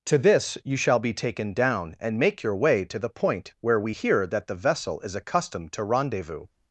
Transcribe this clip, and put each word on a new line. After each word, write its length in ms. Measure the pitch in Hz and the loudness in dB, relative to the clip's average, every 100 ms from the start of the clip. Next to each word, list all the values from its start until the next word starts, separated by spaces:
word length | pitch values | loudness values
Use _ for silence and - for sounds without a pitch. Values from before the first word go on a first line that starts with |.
To 120 | - 147 | 2 4
this 400 | 175 196 - - | 6 4 2 -8
you 140 | - 135 | -4 0
shall 200 | - 123 | 2 2
be 160 | 120 | 0
taken 400 | 107 123 - 107 | -2 -4 -4 -4
down, 420 | 95 127 107 82 - | 0 2 0 -4 -6
and 180 | 113 110 | -4 2
make 240 | 175 208 | 2 2
your 140 | 110 | -4
way 300 | 98 151 113 | 2 4 2
to 120 | 90 113 | 0 -6
the 160 | 117 | -8
point 400 | - 190 101 - _ | -2 -2 -2 -8 _
where 180 | 113 110 | 2 2
we 140 | 110 | 0
hear 380 | 107 240 127 92 | -4 2 2 2
that 180 | 107 | -2
the 80 | - | -4
vessel 480 | 92 117 165 - 80 | -2 0 0 -4 -6
is 140 | 104 | -6
accustomed 580 | 95 - 175 - 98 82 | -8 -2 -2 -2 -10 -10
to 100 | - | -6
rendezvous." 680 | 104 123 139 101 80 76 - _ _ | 0 0 0 -4 -6 -10 -12 _ _